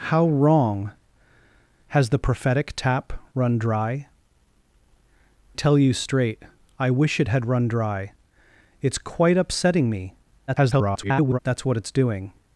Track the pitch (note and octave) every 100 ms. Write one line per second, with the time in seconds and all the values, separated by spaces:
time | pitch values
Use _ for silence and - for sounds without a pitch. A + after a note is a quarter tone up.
0 | - D#3+ E3+ C#3+ D3 D#3+ A#2 G2+ G2+ -
1 | _ _ _ _ _ _ _ _ _ D3
2 | B2 B2+ - B2 C3+ B2+ - - C3 C3
3 | - - - B2+ B2 A#2+ A2+ G#2+ A2 C3+
4 | C#3 _ _ _ _ _ _ _ _ _
5 | _ _ _ _ _ - D3 D3 C3+ A#2+
6 | - C3+ A#2+ A2 - _ _ - B2+ B2+
7 | D3+ - B2+ C3 A#2 B2+ A#2+ A#2 G#2+ G2+
8 | G2 _ _ _ _ _ _ _ C3+ -
9 | - - E3+ F3+ F3+ - F3+ F3 A#2+ G#2
10 | F#2 _ _ _ - C3+ C#3 C3+ G2+ G2
11 | G2+ C#3 C3+ B2+ - B2 C3+ A#2 - -
12 | B2 G2+ G2 _ _